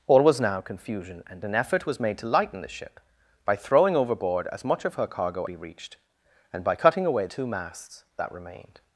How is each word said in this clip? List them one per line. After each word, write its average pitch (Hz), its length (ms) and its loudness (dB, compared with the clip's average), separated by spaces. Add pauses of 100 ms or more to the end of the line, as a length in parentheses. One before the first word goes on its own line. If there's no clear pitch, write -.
All 135 140 10
was 143 200 6
now 98 200 0
confusion 92 680 -10
and 92 160 -14
an 104 100 -4
effort 131 300 0
was 139 160 -4
made 107 180 0
to 113 80 -10
lighten 143 360 0
the - 60 -12
ship - 300 -16 (460)
by 101 120 2
throwing 175 380 4
overboard 95 560 0
as - 140 -12
much 143 200 -2
of 185 100 -6
her 117 120 -2
cargo 90 380 -4
be 87 120 -10
reached, 82 400 -16 (560)
and 117 100 -6
by 92 120 2
cutting 175 340 4
away 110 220 0
two 135 160 -6
masts 92 580 -10 (140)
that - 140 -4
remained. 87 500 -16 (140)